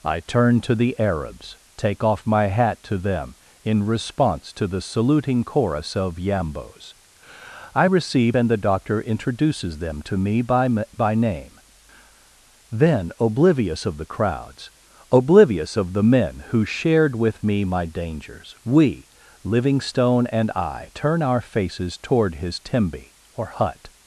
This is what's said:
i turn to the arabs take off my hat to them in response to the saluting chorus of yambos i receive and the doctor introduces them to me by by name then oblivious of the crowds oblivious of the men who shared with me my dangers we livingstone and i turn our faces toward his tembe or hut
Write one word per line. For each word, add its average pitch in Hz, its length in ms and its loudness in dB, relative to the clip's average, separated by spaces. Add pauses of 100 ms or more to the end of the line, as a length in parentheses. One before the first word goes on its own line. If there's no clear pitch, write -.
i 78 160 -4
turn 120 420 2
to - 120 -2
the 120 260 0
arabs 80 600 -4 (180)
take 104 260 -4
off 110 220 0
my 107 220 2
hat 104 360 0
to 104 140 -4
them 87 380 -6 (280)
in 110 200 0
response 110 720 -2
to 104 140 -4
the 92 140 -4
saluting 127 640 0
chorus 98 520 -4
of 95 200 -2 (100)
yambos 82 720 -6 (800)
i 151 100 4
receive 139 540 2
and 120 120 4
the 113 100 2
doctor 101 440 0
introduces 113 760 -2
them 78 240 -6
to 104 120 -4
me 101 260 2
by 127 260 2
by 110 480 0
name 101 440 -2 (1080)
then 113 480 2
oblivious 120 680 2
of 85 120 -4
the 78 80 -10
crowds 71 640 -6 (400)
oblivious 127 680 4
of 92 180 -2
the 101 100 2
men 101 460 4
who 110 140 2
shared 156 520 0
with 110 260 0
me 101 220 0
my 90 220 -2
dangers 80 680 -10 (100)
we 131 440 2 (340)
livingstone 123 840 0
and 113 240 -2
i 80 420 -6
turn 160 300 -2
our 123 180 0
faces 92 560 -4
toward 107 380 0
his 85 240 -8
tembe 90 540 -4 (200)
or 113 120 -8
hut - 440 -4 (180)